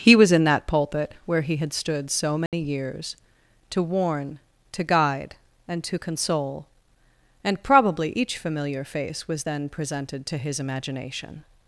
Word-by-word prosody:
He 235 0 +12
was 215 -4 +9
in 165 -2 +7
that 150 -2 +4
pulpit 150 -1 0
where 165 -2 +2
he 160 +1 -1
had 150 -1 -4
stood 145 -4 -2
so 150 +1 +1
many 165 +2 -2
years, 140 -5 -5 0.5
to 185 - 0
warn, 160 -5 -2 0.3
to 185 - -3
guide, 155 -5 +2 0.3
and 170 -1 -5
to 180 +1 -3
console; 155 -4 -2 0.8
and 200 -1 0
probably 200 - +5
each 250 0 -1
familiar 145 -5 -4
face 150 +1 -6
was 160 -4 -3
then 145 -1 -4
presented 140 -3 -6
to 160 - -3
his 145 0 -4
imagination. 135 +2 -7
155 Hz, 155 wpm, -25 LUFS, 140-170 Hz, 0.8 s, He